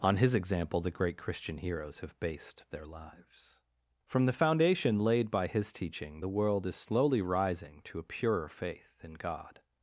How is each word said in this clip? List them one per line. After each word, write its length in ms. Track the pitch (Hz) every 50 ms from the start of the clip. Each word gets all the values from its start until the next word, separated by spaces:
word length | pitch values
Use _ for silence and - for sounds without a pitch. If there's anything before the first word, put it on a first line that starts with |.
On 160 | - 95 98
his 160 | 98 123 127 127
example 480 | 123 87 90 98 87 85 - - 87
the 80 | 85 90
great 260 | 85 - 92 87 82
Christian 440 | - - - 87 - - - 80 80
heroes 400 | 82 90 87 78 76 73 71 -
have 200 | - 78 - _
based 520 | 87 82 78 71 - - - - - _
their 160 | - 76 78
lives: 720 | 76 80 80 80 78 - 85 87 _ - - - - - _ _ _ _ _ _ _ _ _ _
from 220 | _ - 131 127
the 80 | 127 123
foundation 640 | - 165 156 160 160 160 175 185 - - 123 107
laid 320 | 104 104 113 117 120 117 107
by 160 | - 98 92
his 260 | - - 107 104 -
teaching 520 | - - 92 82 82 - - 76 76 78
the 100 | 82 95
world 340 | 95 104 104 104 101 101 92
is 120 | 92 85
slowly 440 | - - - 107 117 139 151 135 110
rising 600 | 92 90 92 92 95 95 90 85 - 73 73 73
to 180 | _ - - 82
a 40 | 80
purer 440 | - - - - 117 107 90 78
faith 540 | 76 - - 90 87 80 - - - - _ -
in 120 | 82 80
God. 440 | - - 87 80 76 78 - - - _ _ _ _